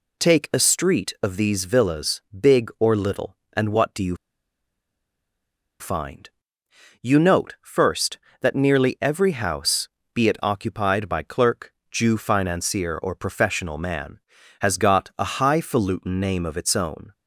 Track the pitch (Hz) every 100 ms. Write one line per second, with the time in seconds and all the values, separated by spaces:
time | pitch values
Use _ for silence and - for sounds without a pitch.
0 | _ _ 170 160 - 131 - - 180 151
1 | - - 107 92 104 98 92 123 98 78
2 | 73 - _ 98 139 127 113 - 113 107
3 | 98 92 107 _ _ - 107 107 104 -
4 | 92 87 _ _ _ _ _ _ _ _
5 | _ _ _ _ _ _ _ _ - 87
6 | 71 78 - _ _ _ _ _ - _
7 | 120 147 175 147 - - - - 131 -
8 | - - _ _ 160 139 139 139 131 -
9 | 139 156 196 135 90 73 - - - _
10 | _ - 110 - 101 101 113 113 98 98
11 | 101 82 78 - 120 - - _ _ -
12 | 117 110 - 104 92 87 - 104 85 80
13 | - 87 98 - 107 - 87 76 87 80
14 | 73 - _ _ - _ 101 - 104 95
15 | - - 98 - 135 160 - 131 95 92
16 | 90 92 98 92 82 80 - 110 85 -
17 | 101 _